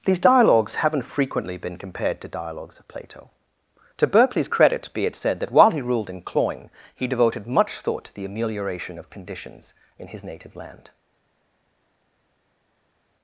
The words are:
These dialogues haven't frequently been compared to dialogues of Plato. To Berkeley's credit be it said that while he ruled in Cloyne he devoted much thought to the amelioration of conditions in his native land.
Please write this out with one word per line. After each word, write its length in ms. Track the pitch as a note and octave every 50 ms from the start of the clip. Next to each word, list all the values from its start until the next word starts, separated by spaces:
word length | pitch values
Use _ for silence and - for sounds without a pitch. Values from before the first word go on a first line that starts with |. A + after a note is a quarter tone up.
| _
These 140 | F#3+ F#3+ F3
dialogues 560 | - B3 C4 C4 A#3 D#3+ A#2+ A2+ A2 - -
haven't 300 | - - D#3 D#3 C#3+ A#2
frequently 520 | - - - C#3 C3+ - B2+ F#2 F2+ F#2
been 200 | F2 - F2+ F2+
compared 440 | F#2 - F#2+ F2 - A2 F#2+ F2 -
to 60 | -
dialogues 520 | F2+ - F2+ E2 E2 D#2+ D#2+ D#2+ - - -
of 80 | _
Plato. 420 | - - - - _ - - - _ _ _ _ _ _ _ _ _ _ _ _ _ _
To 100 | - D3+
Berkeley's 400 | C3 - G#3+ B3 B3 - F3 C3+
credit 420 | - - - D#3+ C#3 - - - - _
be 120 | - G2+
it 100 | F2+ -
said 240 | - - A2+ F#2+ F2+
that 120 | G2+ G2
while 200 | A#2 C#3+ F3 -
he 100 | E3+ D3+
ruled 280 | B2 A#2+ B2 A#2 G#2+ F#2+
in 120 | F#2 F2+
Cloyne 480 | _ - - D3+ B2 G2 D#2 B1+ C#2 - _ - - - _
he 120 | _ C3
devoted 380 | B2 B2 A#2 A#2+ A2+ - A#2 G2+
much 260 | A2+ B2 E3+ G#3 - - -
thought 240 | - A#2+ F2+ - _
to 100 | - _
the 100 | G2+ G2
amelioration 720 | F#2+ G2+ A2 A#2 A2+ G#2+ G#2 G2+ G2 F#2 F2 - - F2
of 120 | E2+ E2+ _
conditions 640 | - G2+ F#2 F#2+ F#2+ - - A#1 G#1+ A1+ - - _ _ _ _ _ -
in 80 | F#2+
his 160 | F#2 - G2 F#2+
native 320 | F#2+ D#2+ D#2+ - - _
land. 360 | - F2+ D2+ - - _ - _ _ _ _ _ _ _ _ _ _ _ _ _ _ _ _ _ _ _ _ _ _ _ _ _ _ _ _ _ _ _ _ _ _ _ _ _ _ _ _ _ _ _ _ _ _